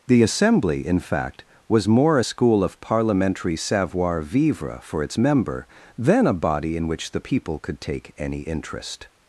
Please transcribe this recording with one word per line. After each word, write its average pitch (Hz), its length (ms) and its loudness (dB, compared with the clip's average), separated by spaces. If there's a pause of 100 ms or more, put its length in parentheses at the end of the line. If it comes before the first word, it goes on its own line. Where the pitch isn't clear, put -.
The 123 160 8
Assembly, 107 600 2
in 87 140 2
fact, 67 460 -6 (220)
was 104 200 2
more 135 320 4
a 113 40 0
school 110 440 2
of - 160 -6
Parliamentary 98 760 0
savoir 90 640 -2
vivre 87 600 -2
for 80 200 -4
its 73 160 -4
member, 110 500 0 (320)
than 185 280 2
a 131 60 2
body 80 440 -2
in 82 100 -2
which 80 240 -6
the 82 100 -6
people 80 400 -4
could 78 220 -10
take - 380 -8
any 71 220 -6
interest. - 680 -10 (200)